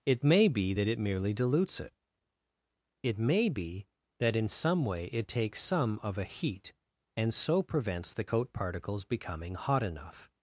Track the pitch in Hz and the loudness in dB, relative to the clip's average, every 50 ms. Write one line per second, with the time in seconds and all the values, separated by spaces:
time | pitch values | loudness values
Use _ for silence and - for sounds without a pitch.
0 | _ 139 131 120 - 143 160 196 220 196 127 104 92 95 98 104 104 107 113 107 | _ 0 0 4 4 6 6 8 6 6 4 2 2 2 2 2 2 2 2 0
1 | 107 101 98 92 95 101 107 107 123 123 131 160 190 - - - 92 - _ _ | 0 0 0 0 0 0 0 0 2 2 4 2 2 0 -2 -8 -8 -12 _ _
2 | _ _ _ _ _ _ _ _ _ _ _ _ _ _ _ _ _ _ _ _ | _ _ _ _ _ _ _ _ _ _ _ _ _ _ _ _ _ _ _ _
3 | - 123 107 101 113 123 160 208 240 214 135 101 85 82 90 95 - _ _ _ | -2 -2 0 2 2 2 4 4 2 2 0 -2 -4 -4 -6 -8 -12 _ _ _
4 | _ _ _ _ 120 117 110 113 110 104 - - - 160 180 180 143 107 92 85 | _ _ _ _ 0 2 2 2 0 0 0 0 2 2 2 2 0 0 -2 -4
5 | 87 - - 117 107 - - 123 113 104 - - - - 190 170 131 110 107 - | -6 -4 -4 -4 -4 -2 -2 -2 -2 -2 -2 -2 -2 0 2 2 2 0 -2 -2
6 | - 107 95 101 92 - - - - 143 95 95 - - _ _ _ _ _ _ | -4 -4 -4 -4 -6 -6 -6 -4 -4 -4 -4 -6 -12 -14 _ _ _ _ _ _
7 | _ _ _ 117 113 113 110 - - - 160 190 185 - - 151 113 104 90 87 | _ _ _ -2 0 0 0 0 2 2 2 2 2 0 -2 -2 0 0 -4 -2
8 | 87 - - - - - - 113 123 - - - 101 90 90 90 - - 101 101 | -4 -6 -6 -6 -4 0 0 0 0 -2 -6 -6 -4 -4 -4 -6 -6 -6 -6 -6
9 | - _ 120 - - - 85 80 85 87 92 90 - - 139 131 117 92 82 71 | -4 _ -6 -4 -4 -8 -8 -8 -8 -8 -8 -6 0 0 0 2 0 -2 -4 -8
10 | 69 78 - - - _ _ _ | -12 -16 -18 -20 -20 _ _ _